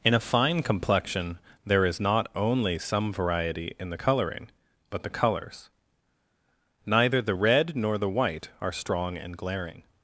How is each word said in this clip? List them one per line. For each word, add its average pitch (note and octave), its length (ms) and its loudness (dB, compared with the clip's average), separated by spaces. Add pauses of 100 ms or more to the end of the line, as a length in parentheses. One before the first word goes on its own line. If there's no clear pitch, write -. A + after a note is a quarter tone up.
In A2+ 120 6
a A#2+ 40 4
fine D3 440 2
complexion F2+ 720 0 (260)
there G2 220 4
is F2 140 0
not G#2+ 360 2
only G#2 440 0
some G#2 340 -2
variety E2+ 680 -2
in F2+ 120 -8
the E2+ 80 -8
coloring, B2 520 -2 (420)
but F#2 120 -6
the - 60 -6
colors: - 600 -2 (1160)
neither A#2+ 360 4
the G#2 120 0
red B2+ 440 4
nor G#2+ 220 0
the G2+ 100 0
white F#2+ 420 -2 (120)
are F#2 100 -2
strong F2+ 460 -4
and F2 180 -10
glaring. F2+ 460 -6 (220)